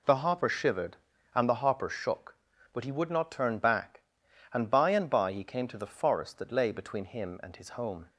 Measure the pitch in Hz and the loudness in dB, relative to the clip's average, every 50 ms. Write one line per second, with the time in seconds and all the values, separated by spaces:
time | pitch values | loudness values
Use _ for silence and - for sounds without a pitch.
0 | _ - 135 131 147 175 175 175 - 117 - - - 139 101 92 87 87 - _ | _ 4 4 4 4 -2 0 2 0 0 0 2 0 0 0 0 -4 -6 -8 _
1 | _ _ _ _ _ _ _ 127 120 120 120 117 131 139 131 - 98 - - - | _ _ _ _ _ _ _ 2 4 4 2 4 2 2 2 2 -4 -6 -6 -4
2 | - - - - _ - - _ _ _ _ _ - _ _ 127 117 135 139 147 | -2 -2 -2 -4 _ -20 -20 _ _ _ _ _ -20 _ _ -6 -6 -4 -4 -4
3 | 170 160 170 160 160 - - - 131 117 113 101 - 117 113 98 - - - - | -2 0 0 -2 -2 -2 -2 -2 0 0 0 4 4 4 4 4 -2 -8 -18 -20
4 | _ _ _ _ _ _ _ - - - - 120 117 104 131 135 151 180 202 208 | _ _ _ _ _ _ _ -20 -20 -4 -2 -2 0 4 4 4 6 4 2 2
5 | 185 139 131 113 98 92 95 98 95 - - 127 127 120 - 104 104 - - - | 0 2 2 2 2 2 -2 -6 -8 -6 -4 -4 -4 -4 -6 -10 -10 -12 -6 0
6 | - 151 117 82 76 - - - 107 - 117 131 127 110 98 - 92 - - 104 | 2 2 2 2 -2 -8 -10 -12 -10 -2 0 0 2 2 -2 -6 -10 -8 -8 -8
7 | 95 - - 117 101 90 90 - - 92 92 - - - - - 120 110 95 85 | -8 -6 -6 -6 -6 -6 -8 -10 -14 -16 -16 -16 -16 -12 -8 -6 -6 -6 -6 -8
8 | 82 - _ | -12 -16 _